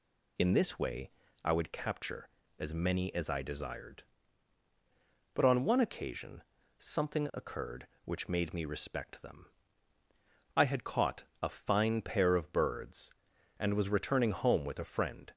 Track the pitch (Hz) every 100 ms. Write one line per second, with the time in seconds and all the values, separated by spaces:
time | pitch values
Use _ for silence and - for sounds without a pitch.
0 | _ _ _ - 90 110 180 - 67 60
1 | 67 _ _ _ - 85 82 - 107 -
2 | - - - _ _ _ 78 80 90 92
3 | 92 87 78 71 69 69 67 58 60 -
4 | - _ _ _ _ _ _ _ _ _
5 | _ _ _ - 131 123 143 254 240 -
6 | 67 58 - - - _ _ _ - -
7 | 151 156 147 - - - 62 62 - _
8 | - 87 - 87 85 87 76 73 - 76
9 | - - - - - _ _ _ _ _
10 | _ _ _ _ _ - 143 127 - -
11 | 82 - - _ 76 - - 101 110 113
12 | - 107 92 90 80 85 76 60 58 -
13 | - _ _ _ _ _ 104 101 98 101
14 | - 135 117 95 127 95 71 - - -
15 | 80 60 -